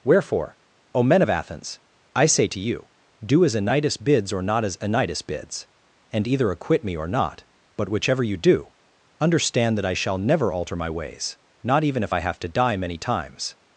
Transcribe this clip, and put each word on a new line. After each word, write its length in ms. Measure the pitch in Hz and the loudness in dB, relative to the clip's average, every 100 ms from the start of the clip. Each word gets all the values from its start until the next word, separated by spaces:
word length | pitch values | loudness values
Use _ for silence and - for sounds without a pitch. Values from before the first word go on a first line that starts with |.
Wherefore, 540 | 120 185 - 95 73 _ _ _ _ | 6 4 4 -4 -4 _ _ _ _
O 100 | 127 | 0
men 180 | 123 185 | 4 4
of 80 | 139 | 4
Athens, 500 | 87 - 76 - - _ _ _ 123 | 0 -4 -12 -14 -16 _ _ _ 2
I 100 | 156 | 2
say 220 | - 104 | 4 0
to 100 | 98 | 0
you, 280 | 110 101 - _ _ _ | -4 -6 -8 _ _ _
do 200 | 104 151 | 2 4
as 100 | 170 | 4
Anytus 420 | 110 101 135 143 - | 2 0 0 0 -2
bids 360 | 110 139 98 | 2 2 2
or 100 | 98 | -4
not 220 | 95 113 | 0 0
as 140 | 107 90 | 0 -4
Anytus 440 | 104 113 92 80 | -2 0 0 -4
bids, 440 | - 76 - - - _ _ _ _ | -6 -8 -8 -14 -14 _ _ _ _
and 140 | 110 107 | -4 0
either 240 | 135 113 | 0 0
acquit 320 | 85 - 160 | -2 0 0
me 120 | 107 82 | 0 -4
or 100 | 82 | -2
not; 380 | 123 85 - _ _ _ - | -2 -2 -4 _ _ _ -6
but 120 | 98 | -2
whichever 360 | 104 - 131 | -2 0 0
you 120 | 117 95 | 0 2
do, 360 | 175 117 - _ _ _ _ _ | 2 2 0 _ _ _ _ _
understand 560 | 160 165 - 127 117 107 | 0 2 0 0 2 0
that 60 | 95 | 0
I 80 | |
shall 240 | 90 - 95 | -2 -2 -2
never 340 | 104 165 110 | 0 2 0
alter 220 | 90 87 | -2 -4
my 160 | 87 82 | -4 -4
ways, 480 | 82 73 - - - _ _ | -6 -8 -10 -12 -12 _ _
not 220 | 113 139 | 0 0
even 180 | 151 131 | 2 -2
if 120 | 101 | -2
I 80 | 90 | -2
have 200 | 87 - | -2 -4
to 80 | 87 | -4
die 280 | 113 123 101 | 0 0 0
many 200 | 90 85 | -4 -6
times. 600 | - 107 69 - - - _ | -4 -4 -6 -12 -12 -12 _